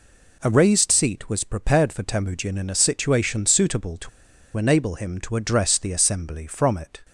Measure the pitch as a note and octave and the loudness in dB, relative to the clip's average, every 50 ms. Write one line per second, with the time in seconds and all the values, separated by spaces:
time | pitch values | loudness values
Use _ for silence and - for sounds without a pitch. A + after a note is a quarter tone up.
0 | _ - - _ - - - _ - B2 G#2+ C3+ E3+ G3+ G#3 G3 - - - - | _ -20 -20 _ -20 -20 -18 _ -2 4 6 6 6 6 6 4 2 2 2 2
1 | D#3+ A#2+ G2 - - - A2 F#2+ - - A2 G2+ - - C#3 D#3+ D#3 A#2+ - - | 2 0 -2 -6 -6 -6 -6 -6 -4 -6 -6 -2 2 4 4 4 4 2 -2 -8
2 | G2+ - - G#2+ G2 F#2+ F#2 F2 - G2+ F#2+ G2 F#2+ F#2+ F#2+ - - - - - | -8 -4 -4 -4 -2 -4 -6 -6 -6 -4 -4 -4 -6 -4 0 0 0 0 0 -2
3 | - C#3 C3+ A#2+ A2 - - A2+ G2+ - - - G3 - - A2 - F2+ E2 - | 0 0 0 0 0 -2 -4 -2 0 2 2 4 2 2 0 -4 -4 -6 -10 -10
4 | - - _ _ - _ _ _ - _ - G#2+ G#2+ B2+ D3+ D#3 B2+ G#2 E2 - | -12 -16 _ _ -20 _ _ _ -20 _ -4 0 2 4 4 4 2 -2 -6 -6
5 | A2 F2+ F2+ F2+ - - A2+ A2+ G#2+ - A#2 A2+ F#2+ - - - - G2 F2+ E2+ | -6 -8 -6 -8 -6 -4 -4 -4 -2 2 2 2 2 2 0 -2 -2 -4 -2 0
6 | - - G#2+ F#2 E2+ D#2+ D#2+ D#2 D#2+ D#2 - - C#3+ C3+ G#2+ F2 D#2 _ - - | 0 0 0 -2 -6 -8 -8 -10 -10 -12 -2 0 0 2 2 -2 -6 _ -16 -20
7 | - _ | -20 _